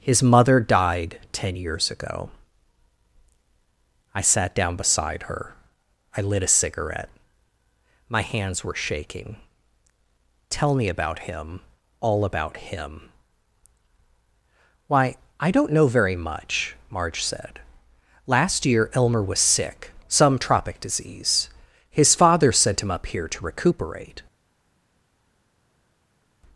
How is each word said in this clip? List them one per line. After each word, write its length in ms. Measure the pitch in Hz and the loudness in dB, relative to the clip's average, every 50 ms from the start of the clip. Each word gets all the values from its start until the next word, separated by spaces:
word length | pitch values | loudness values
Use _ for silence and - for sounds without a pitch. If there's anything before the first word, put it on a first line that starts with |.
His 220 | - - 127 - 131 | 2 2 2 4 6
mother 360 | 123 120 120 120 135 131 127 | 8 8 8 8 8 6 4
died 600 | 113 - 117 95 92 87 87 90 82 85 - - - - | 4 4 2 4 4 2 0 -2 -4 -8 -10 -16 -18 -12
ten 260 | - - - 98 90 | -8 -6 -4 -4 -4
years 340 | 92 90 82 80 - - - | -6 -6 -6 -4 -4 -4 -4
ago." 400 | - _ - - - - - - - - _ _ _ _ _ _ _ _ _ _ _ _ _ _ _ _ _ _ _ _ _ _ _ _ _ _ _ _ _ _ _ _ _ _ _ | -4 _ -10 -8 -8 -8 -10 -10 -16 -20 _ _ _ _ _ _ _ _ _ _ _ _ _ _ _ _ _ _ _ _ _ _ _ _ _ _ _ _ _ _ _ _ _ _ _
I 80 | 101 | -2
sat 340 | 98 - - 110 90 - _ | 0 0 2 2 0 -2 _
down 200 | 98 92 85 87 | -2 -2 -2 -2
beside 480 | 92 - - - - 78 76 78 - - | -2 -2 -2 0 0 -2 -4 -8 -10 -10
her. 320 | - - - - - - - _ _ _ _ _ _ _ _ _ _ - | -10 -10 -10 -10 -14 -16 -20 _ _ _ _ _ _ _ _ _ _ -6
I 60 | - | -4
lit 200 | 101 101 101 98 | -2 0 0 0
a 60 | 92 - | 0 2
cigarette. 640 | - - - 80 - 82 80 78 80 - - - - _ _ _ _ _ _ _ _ _ _ _ _ _ _ _ _ _ _ _ | 0 0 0 -2 -6 -8 -8 -8 -8 -8 -10 -12 -16 _ _ _ _ _ _ _ _ _ _ _ _ _ _ _ _ _ _ _
My 140 | 117 110 | -2 -2
hands 440 | 98 - - 110 98 95 92 - - | -2 -2 -4 -4 -4 -4 -4 -6 -6
were 120 | - - | -8 -8
shaking. 640 | - - - 98 73 73 - - 98 - - 107 - - _ _ _ _ _ _ _ _ _ _ _ _ _ _ _ _ _ _ _ _ _ | -6 -6 -6 -6 -6 -8 -10 -14 -14 -12 -14 -16 -16 -18 _ _ _ _ _ _ _ _ _ _ _ _ _ _ _ _ _ _ _ _ _
"Tell 260 | - - 151 147 143 | -4 -2 0 0 2
me 120 | 135 113 95 | 0 0 -2
about 380 | 87 - 80 78 82 - - - | -2 -2 -4 -4 -6 -8 -10 -12
him. 340 | 87 80 78 80 87 95 - - _ _ _ _ _ _ | -10 -10 -10 -12 -14 -14 -16 -20 _ _ _ _ _ _
All 260 | - 117 104 104 104 | 0 0 2 2 0
about 340 | 92 - 82 78 78 - - | 0 -2 -4 -4 -6 -8 -14
him." 520 | - - 101 85 76 71 76 80 - - _ _ _ _ _ _ _ _ _ _ _ _ _ _ _ _ _ _ _ _ _ _ _ _ _ _ _ _ _ _ _ _ _ _ _ | -14 -12 -10 -10 -10 -12 -14 -18 -20 -20 _ _ _ _ _ _ _ _ _ _ _ _ _ _ _ _ _ _ _ _ _ _ _ _ _ _ _ _ _ _ _ _ _ _ _
"Why, 300 | _ 143 135 131 127 - _ _ _ _ _ | _ 2 2 2 2 -2 _ _ _ _ _
I 100 | 147 170 | -2 2
don't 220 | 180 269 294 - | 2 2 2 4
know 160 | 151 156 156 127 | 4 4 4 6
very 280 | 113 123 104 92 92 | 6 4 2 2 0
much," 600 | 87 82 80 76 - - - - - - - - - - _ | -4 -6 -8 -8 -10 -8 -6 -6 -6 -6 -8 -12 -18 -20 _
Marge 340 | - 92 87 85 - - - | -6 -4 -4 -4 -4 -6 -6
said. 360 | - - - - - - - - - - - _ _ _ _ _ _ _ _ _ - | -6 -6 -8 -12 -16 -18 -20 -20 -20 -20 -20 _ _ _ _ _ _ _ _ _ 0
"Last 360 | 127 127 156 190 - - - | 2 2 2 0 -2 -2 0
year 280 | 143 120 110 110 - - | 2 2 2 2 0 0
Elmer 300 | 131 123 117 120 113 101 | 2 2 2 2 0 -2
was 160 | 95 95 - | -2 -2 0
sick, 500 | - - - - 90 - - - - - - - - | 2 2 0 0 -2 -6 -10 -14 -20 -20 -20 -20 -10
some 320 | - - - 156 143 135 | -4 4 4 4 4 4
tropic 420 | 123 - - 131 101 - 90 - - | 0 2 2 2 2 2 -4 -12 -10
disease. 720 | - 95 - - - - 95 - - - - - - - - - - _ _ _ _ _ | -8 -6 -6 -6 -8 -10 -16 -8 -4 -2 -2 -2 -2 -4 -12 -20 -20 _ _ _ _ _
His 240 | - - 147 - - | 2 4 4 4 6
father 380 | - 175 165 170 170 160 127 | 6 6 6 6 6 4 4
sent 300 | 104 - - 113 98 - | 4 2 0 0 0 -2
him 80 | - 98 | -4 -4
up 160 | 87 80 - | -6 -6 -6
here 200 | - - 95 82 | -8 -6 -6 -6
to 180 | 78 - - - | -6 -8 -8 -8
recuperate. 760 | 80 - - - 175 165 - - 80 90 87 - - - - - _ _ _ _ _ _ _ _ _ _ _ _ _ _ _ _ _ _ _ _ _ _ _ _ _ _ _ _ _ _ _ _ _ _ _ _ _ _ _ _ _ _ _ _ - _ | -10 -8 0 0 0 0 0 -6 -10 -10 -14 -16 -16 -18 -20 -20 _ _ _ _ _ _ _ _ _ _ _ _ _ _ _ _ _ _ _ _ _ _ _ _ _ _ _ _ _ _ _ _ _ _ _ _ _ _ _ _ _ _ _ _ -20 _